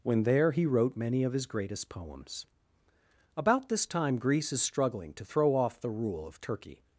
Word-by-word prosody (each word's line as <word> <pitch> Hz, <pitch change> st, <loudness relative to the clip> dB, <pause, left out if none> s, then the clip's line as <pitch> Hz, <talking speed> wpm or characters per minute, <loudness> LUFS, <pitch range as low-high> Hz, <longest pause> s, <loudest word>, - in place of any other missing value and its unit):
When 115 Hz, -3 st, +2 dB
there 140 Hz, +8 st, +5 dB
he 170 Hz, +2 st, +1 dB
wrote 125 Hz, -3 st, +2 dB
many 115 Hz, +3 st, -1 dB
of 130 Hz, -1 st, -1 dB
his 135 Hz, -1 st, -1 dB
greatest 105 Hz, -4 st, -6 dB
poems. 75 Hz, -7 st, -12 dB, 0.9 s
About 255 Hz, +4 st, +3 dB
this 220 Hz, -2 st, +2 dB
time 150 Hz, -, -1 dB
Greece 145 Hz, +6 st, +1 dB
is 135 Hz, -4 st, +1 dB
struggling 125 Hz, -, -1 dB
to 115 Hz, -, -13 dB
throw 145 Hz, +7 st, +2 dB
off 120 Hz, -3 st, 0 dB
the 120 Hz, -, -5 dB
rule 110 Hz, -8 st, -5 dB
of -, -, -17 dB
Turkey. -, -, -9 dB
125 Hz, 190 wpm, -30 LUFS, 110-150 Hz, 0.9 s, there